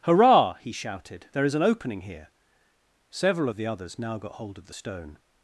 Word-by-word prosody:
"Hurrah!" 215 +10 +7
he - - -13
shouted, - - -11
"there 140 -1 -1
is 145 +1 0
an 160 - +1
opening 130 - -1
here." 90 -6 -16 0.8
Several 175 -8 0
of 115 - -5
the 110 +1 -7
others 95 -6 -9
now 115 -2 -7
got 105 +1 -14
hold 105 -4 -14
of - - -24
the - - -17
stone. 80 -5 -13
115 Hz, 200 wpm, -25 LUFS, 95-155 Hz, 0.8 s, Hurrah